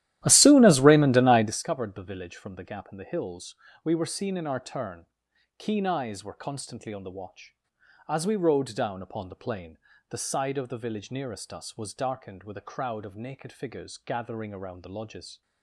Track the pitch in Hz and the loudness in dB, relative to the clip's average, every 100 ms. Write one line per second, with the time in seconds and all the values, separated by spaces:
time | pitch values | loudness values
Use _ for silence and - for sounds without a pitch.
0 | _ _ 147 - 269 285 226 131 139 151 | _ _ 4 8 10 10 10 10 8 8
1 | 143 123 127 120 110 - - 160 110 92 | 8 6 6 6 4 -4 -6 -6 -6 -10
2 | 92 92 87 - 107 92 87 101 - 98 | -12 -12 -12 -14 -16 -14 -12 -12 -12 -16
3 | 95 175 104 87 - - - _ 160 165 | -8 -6 -6 -10 -18 -20 -20 _ -2 -2
4 | 165 - 196 185 156 131 - 147 107 85 | -2 -4 -6 -6 -6 -6 -8 -8 -8 -12
5 | _ _ _ _ _ _ - 214 190 165 | _ _ _ _ _ _ -4 -2 -2 -2
6 | 120 98 98 - - 139 - 120 113 101 | -4 -8 -12 -12 -10 -10 -12 -12 -10 -10
7 | 95 92 90 - - _ _ _ _ _ | -12 -12 -16 -18 -20 _ _ _ _ _
8 | - 160 175 214 170 143 123 107 113 95 | -6 -4 -2 0 2 2 0 -4 -4 -6
9 | 92 110 92 90 - 113 80 _ _ _ | -10 -10 -12 -10 -8 -8 -10 _ _ _
10 | _ 120 - 147 135 139 127 120 117 107 | _ -10 -6 -4 -4 -6 -8 -8 -8 -8
11 | 104 127 135 98 - 87 - - 104 - | -8 -10 -10 -12 -14 -14 -14 -12 -12 -6
12 | 131 127 - 101 107 101 - - 131 110 | -6 -6 -12 -18 -14 -14 -14 -10 -8 -8
13 | 104 98 123 135 123 - 113 104 90 - | -12 -14 -14 -14 -20 -14 -12 -12 -16 -18
14 | - 123 117 113 107 98 95 90 87 101 | -8 -8 -8 -10 -10 -10 -12 -14 -14 -12
15 | 110 92 - - _ _ | -12 -16 -18 -20 _ _